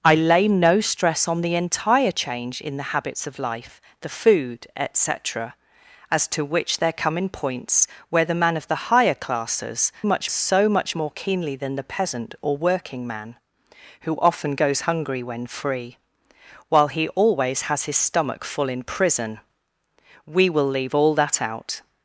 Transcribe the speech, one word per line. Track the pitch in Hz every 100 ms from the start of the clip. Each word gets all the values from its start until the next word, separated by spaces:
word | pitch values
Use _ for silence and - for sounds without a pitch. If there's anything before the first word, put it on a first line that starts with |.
I | 165
lay | 160 160 175 214
no | 190 170 196
stress | 208 - 175 160 -
on | 165
the | 170
entire | 175 175 - 214 254 247
change | - - 120 120 127
in | - 139
the | 143
habits | 147 135 - 147
of | 127
life, | 127 113 - - _ _
the | 151
food, | - 226 190 127 120 -
et | - 139 -
cetera, | - - - 120 117 - _ _ - - -
as | 156 -
to | -
which | 143 165 - -
there | 165
come | - 160 160
in | 185
points | - 139 127 - - - - -
where | 170
the | 160
man | 170 170 160
of | -
the | 156 -
higher | 240 220
classes | 135 - 120 113 - 113 113 - -
much | 214 180 -
so | - - 185 214
much | 202 -
more | 165 151
keenly | - - 185 160
than | 135 135 139
the |
peasant | 131 - 185 120 113 -
or | 147
working | 143 175 185 - 127 120
man, | 110 107 123 _ _ _ - - -
who | - 156
often | - - 147
goes | 139 147 139
hungry | - 165 143 131
when | 123 117 120
free, | - 143 131 120 - _ _ _ _ - - _
while | 156 147
he | 160 156
always | - 226 151 127 135
has | - 147
his | - 143
stomach | - 175 143 113
full | - - 135
in | 127
prison. | 123 - 185 - 113 110 _ _ _ _ _ _ _ - -
We | 165 185
will | 151 139
leave | 135 131
all | 147 151
that | 151 147 -
out. | 113 113 - - _ _